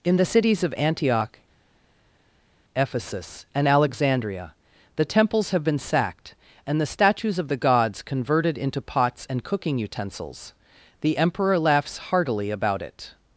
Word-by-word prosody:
In 180 +1 +3
the 185 - +4
cities 220 +1 +3
of 175 - 0
Antioch, 140 -7 0 1.3
Ephesus, 105 - -4
and 140 0 +2
Alexandria, 130 - +1 0.4
the 155 - +3
temples 215 +3 +2
have 180 -4 +1
been 150 -2 0
sacked, - - -2 0.3
and 150 +2 0
the 150 - +1
statues 205 +1 +2
of 175 - -2
the 145 - -2
gods 120 -6 +2
converted 150 +5 0
into 140 0 -3
pots 125 0 -1
and 125 -2 -4
cooking 175 -8 -2
utensils; 100 -3 -8 0.5
the 155 -1 0
Emperor 190 +3 +2
laughs 150 -3 +2
heartily 120 - -1
about 105 -1 -1
it. - - -12
145 Hz, 140 wpm, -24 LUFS, 120-175 Hz, 1.3 s, the